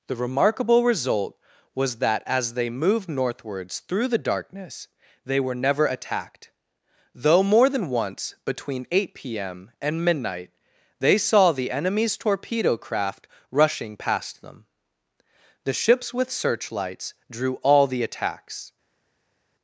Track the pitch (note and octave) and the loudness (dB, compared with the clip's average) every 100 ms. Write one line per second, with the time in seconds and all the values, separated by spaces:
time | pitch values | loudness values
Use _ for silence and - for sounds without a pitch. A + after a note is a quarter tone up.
0 | - A#2+ B2 C3 F#3+ A3 A3 A#3+ A#3+ G3 | -8 -6 -2 2 2 2 2 4 4 0
1 | B2 A2 G2 - _ _ _ C3 C3 A#2 | 0 0 -2 -8 _ _ _ -4 -4 0
2 | A#2+ A2 - B2+ A#2 A#2+ A#2+ A#2+ E3 A3 | 0 0 0 -2 -2 -4 -4 0 0 0
3 | F3+ C3+ B2+ A#2+ A2+ G2 F2+ - - F#3+ | -2 -2 -2 -4 -8 -8 -8 -10 -4 -2
4 | B3 A#3 B2+ G2 - G3 F#3 - - _ | 0 0 0 -2 -4 -14 -12 -14 -18 _
5 | _ _ B2+ C3+ C3 B2 C3+ C#3 D3+ B2+ | _ _ -4 -2 0 0 0 2 0 0
6 | - G#2 F2+ _ - _ _ _ _ _ | -4 -6 -6 _ -20 _ _ _ _ _
7 | _ C3 C#3+ F3 G3 G#3+ C4 C4 D#3+ B2 | _ -2 4 4 6 6 6 2 -2 -2
8 | G2+ F#2+ - - - C3+ - C3 B2+ F3+ | -2 -6 -12 -8 -6 -6 -6 -6 0 0
9 | G3+ - B2+ A2 F#2+ F#2 G#2+ _ D3 E3 | -2 -10 -8 -4 -6 -8 -16 _ -4 0
10 | F3 D#3+ A2+ F2+ F2+ _ _ _ _ _ | 0 0 -2 -6 -10 _ _ _ _ _
11 | C3+ G3+ - G#3+ F#3 C3+ B2+ C3+ F3 G#3 | 2 2 4 6 6 4 -2 -2 -2 0
12 | A3+ - G#3+ G3 - A3+ F3+ A#2 - A2 | -2 -2 -2 -2 -2 0 0 0 -2 -2
13 | G2 - _ - _ C3+ D3+ - A2+ G#2 | -2 -6 _ -20 _ 2 2 2 -10 -6
14 | - G2+ - - G2 F#2+ A2 _ _ _ | -2 -2 -4 -16 -18 -20 _ _ _ _
15 | _ _ _ _ _ _ C3+ C3 - B3 | _ _ _ _ _ _ -4 0 4 4
16 | - D3 E3 - D3 A#2 - A2 F#2 F#2+ | 2 -4 -4 -2 -2 -2 -4 -6 -6 -8
17 | - - _ A#2 C3 B2+ C#3 C#3+ C#3 B2+ | -14 -16 _ -4 -4 0 4 6 4 0
18 | A2+ - F#2+ E2 _ - - _ _ _ | -4 -4 -6 -6 _ -16 -16 _ _ _
19 | _ _ _ _ _ _ | _ _ _ _ _ _